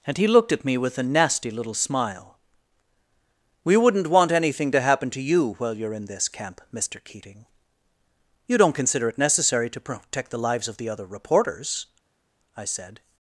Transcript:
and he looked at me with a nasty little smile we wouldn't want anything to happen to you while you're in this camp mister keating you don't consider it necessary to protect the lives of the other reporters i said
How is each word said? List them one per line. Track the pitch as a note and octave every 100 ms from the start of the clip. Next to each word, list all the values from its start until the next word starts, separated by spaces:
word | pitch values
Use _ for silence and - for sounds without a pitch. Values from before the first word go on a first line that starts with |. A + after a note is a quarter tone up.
and | - D3
he | G#3+
looked | A#3 A3+
at | D3+
me | C3+ B2+
with | B2+ C3
a |
nasty | B2+ D3+ D#3 - A#2+
little | A2 A2+
smile | G#2+ - C3+ A2+ F#2 - _ _ _ _ _ _ _ _ _ _ _ _ _
we | E3 G#3
wouldn't | A#3+ G3+ D#3+
want | F3+ E3+
anything | E3 D#3+ C3 C#3+
to | C3+
happen | C3 C#3 B2+
to | B2+
you | C3+ F3 B2+ G2+
while | A#2
you're | A2 A2
in | G#2+
this | G2+ G2 -
camp | - G2+ - _
mister | A#2 - A#2+
keating | - G#2 G2+ G2+ - _ _ _ _ _ _ _ _ _ -
you | B3
don't | F3+
consider | C#3+ B2+ C3 A#2
it | B2
necessary | D3 - - B2 A#2
to | -
protect | - A#2+ _ C3+ -
the | A#2+
lives | A#2 A#2+ A#2
of | G#2
the | A2+
other | G#2+ F#2
reporters | G2 - E3+ A#3 D#2 C#3+ - - _ _ _ _ _ _ -
i |
said | G2+ - F#2 A2 _ _